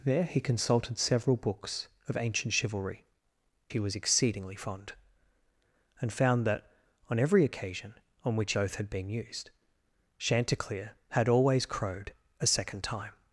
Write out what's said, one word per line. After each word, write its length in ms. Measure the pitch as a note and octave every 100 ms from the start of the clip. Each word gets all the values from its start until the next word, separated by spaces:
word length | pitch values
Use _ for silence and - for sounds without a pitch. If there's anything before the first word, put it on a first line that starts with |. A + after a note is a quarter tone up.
There 200 | C#3 C#3
he 160 | F3 C3+
consulted 580 | - A#2 - A#2+ - A2+
several 400 | - A#2+ C#3 B2
books 500 | A2+ G2 - - - _ -
of 100 | -
ancient 360 | A#2 G#2+ A2+
chivalry, 520 | A2 G#2+ G#2 F#2+ F#2+ _ _ _ _ _ _ _
he 120 | A#2
was 160 | G2+
exceedingly 600 | F2+ - - B2 G#2 F#2+
fond, 380 | F#2+ - F#2+ G2+ - _ _ _ _ _ _ _ _ _ _
and 120 | A#2+
found 320 | - C3 B2
that, 240 | A2 G#2 _ _ _ _ _
on 100 | A2+
every 260 | C#3+ G3+
occasion 500 | C3+ - F#2+ F2+ G#2 - _ _
on 100 | B2 A2
which 180 | G#2 G#2
oath 200 | G2+ -
had 140 | G2+
been 200 | G2 F#2+
used, 400 | A2+ - - - _ _ _ _ _ _ _
Chanticleer 760 | - A#2 A#2+ C3+ - G2 G#2+ - _
had 180 | C3 A#2
always 380 | A#2+ C3+ C3 -
crowed 480 | - G2+ F#2+ G2+ - _ _
a 60 | B2
second 380 | - G2 G2+
time. 300 | - A2 A2 - _